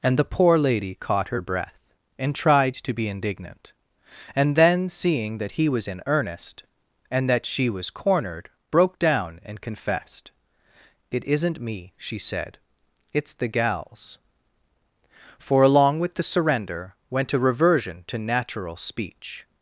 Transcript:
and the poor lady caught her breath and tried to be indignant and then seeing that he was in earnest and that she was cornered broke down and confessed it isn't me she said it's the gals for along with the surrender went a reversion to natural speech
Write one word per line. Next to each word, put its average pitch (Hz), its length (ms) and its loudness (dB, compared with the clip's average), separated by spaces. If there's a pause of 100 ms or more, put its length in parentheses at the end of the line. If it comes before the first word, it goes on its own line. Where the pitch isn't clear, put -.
and 127 140 4
the 147 80 4
poor 170 320 4
lady 113 380 0
caught 98 340 -2
her 92 120 -4
breath - 520 -8 (240)
and 139 160 -4
tried 139 400 4
to - 200 -6
be 110 140 -2
indignant 98 640 -8 (640)
and 143 220 2
then 175 340 4
seeing 113 480 0
that 101 140 -4
he 156 180 0
was 120 180 -2
in 92 180 -8
earnest 127 580 -4 (460)
and 131 180 0
that 123 160 2
she 131 240 0
was 95 220 -4
cornered 107 580 -2 (220)
broke 180 300 4
down 95 440 0
and 107 160 -12
confessed - 680 -6 (800)
it 127 140 -2
isn't 151 360 -2
me 101 380 -8
she - 180 -10
said - 420 -6 (540)
it's - 220 -2
the 123 140 -4
gals 110 720 -4 (1160)
for 135 280 4
along 139 340 6
with 170 160 -4
the - 80 -4
surrender 104 720 -2 (160)
went 135 240 -2
a 135 60 2
reversion 123 680 2
to 117 140 -6
natural 110 560 -4
speech - 720 -8 (140)